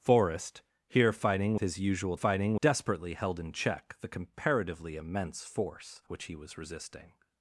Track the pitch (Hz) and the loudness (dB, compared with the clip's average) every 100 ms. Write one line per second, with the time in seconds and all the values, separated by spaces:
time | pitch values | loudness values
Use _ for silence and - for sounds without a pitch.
0 | - 123 92 80 - - _ _ _ 127 | 8 8 8 0 -8 -14 _ _ _ 6
1 | 117 104 110 98 101 107 95 85 98 92 | 6 4 0 2 2 2 0 0 0 0
2 | 95 87 107 95 101 110 151 147 - 78 | 0 0 0 2 2 4 4 2 -2 -4
3 | 87 82 98 85 82 - 123 80 _ - | -4 -4 -4 -2 -6 -2 -2 -4 _ -14
4 | - - 87 - 156 135 87 82 82 78 | -10 -8 -10 -2 0 2 0 -6 -8 -8
5 | 80 98 87 - - - 92 - - - | -4 -4 -4 -8 -8 -4 -4 -6 -18 -18
6 | _ 82 - 78 76 - 80 80 - 76 | _ -12 -10 -12 -12 -12 -10 -10 -12 -16
7 | 82 _ _ _ | -18 _ _ _